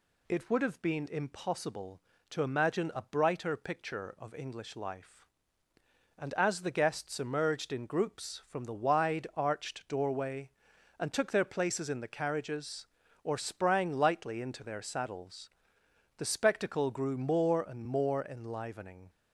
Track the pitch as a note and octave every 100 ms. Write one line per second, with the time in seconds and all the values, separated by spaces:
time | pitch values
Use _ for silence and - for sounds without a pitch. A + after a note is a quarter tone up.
0 | _ _ _ E3+ - A#3+ B3+ - E3+ D#3
1 | D3 D#3 C#3+ - - E3 - G#2 F#2+ F#2+
2 | _ _ _ - C3+ C#3 D#3+ F3+ E3 C3
3 | - D3 D#3 F3+ F3 D3+ - - - A2
4 | F#2+ - A2+ A#2+ C3+ A#2 A2 A#2 G2+ F#2
5 | - - _ _ _ _ _ _ _ _
6 | _ - C#3+ - G3 F3+ F3+ D#3+ D#3 -
7 | - - B2 C#3 D#3 D3 - C3 A#2 D3+
8 | A3 - - - - C#3 A#2+ G#2+ B2+ D3+
9 | D#3+ D#3+ C3+ - C#3+ D3+ - - - C#3
10 | C#3+ C3 C3+ C3+ C3+ _ _ _ _ -
11 | D#3+ - C4+ G3+ F#3 - F3+ - D3 C3
12 | A#2 - D3 D3+ C#3 D3+ D3 - - _
13 | _ _ D3+ D3 - - F3+ F#3+ F3+ C3+
14 | D3+ E3+ A#2+ A2+ B2+ - A2 G#2+ - C#3
15 | B2 F#2 F#2 - - _ _ _ _ _
16 | _ - C#3+ - A3 G#3 F#3+ D#3 C#3 B2
17 | C3+ C3 C3+ E3 E3 E3 - A#2+ A#2 C3+
18 | C#3 C#3 C#3 B2+ A2+ A2+ A2+ G#2+ F#2+ F#2
19 | F#2 _ _